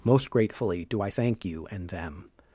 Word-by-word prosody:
Most 130 +3 +6
gratefully 100 -7 +2
do 105 +2 -1
I 100 - 0
thank 115 0 0
you 80 -3 -6
and 90 -4 -8
them. 85 -4 -9
100 Hz, 190 wpm, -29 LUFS, 85-115 Hz, -, Most